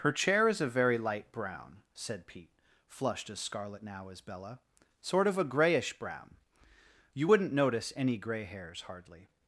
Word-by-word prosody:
"Her 150 - +3
chair 205 +8 +4
is 210 -6 -1
a 155 - +1
very 125 -1 +3
light 110 -2 -5
brown," - - -10
said - - -9
Pete, 85 -3 -19 0.4
flushed - - -5
as - - -10
scarlet 100 0 -7
now 95 -2 -12
as 90 -1 -15
Bella; 100 +8 -14 0.4
"sort 190 +2 +2
of 200 -2 +1
a 190 - +3
grayish 155 +5 +2
brown; - - -11 0.8
you 150 +4 -2
wouldn't 195 -5 +5
notice 130 -5 +1
any 130 -3 0
gray 110 +1 -6
hairs, 90 -4 -12
hardly." 90 -1 -17
120 Hz, 170 wpm, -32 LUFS, 100-155 Hz, 0.8 s, wouldn't